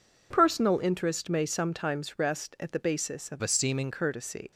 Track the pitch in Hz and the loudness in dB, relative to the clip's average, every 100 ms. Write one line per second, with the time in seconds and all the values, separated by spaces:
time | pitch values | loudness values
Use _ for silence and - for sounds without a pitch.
0 | _ _ _ - 330 - 220 180 180 180 | _ _ _ 4 6 6 4 4 2 2
1 | 170 165 - 165 151 - 170 165 160 143 | 0 -2 -2 0 0 0 -2 0 -2 -2
2 | 147 - 147 156 - - 165 160 170 151 | -4 0 0 0 -8 -10 -6 -2 0 -2
3 | - 139 - 139 107 - 131 135 135 - | -4 -6 -10 -6 0 2 2 0 -2 -2
4 | 156 120 - - - | -2 -2 -10 -10 -12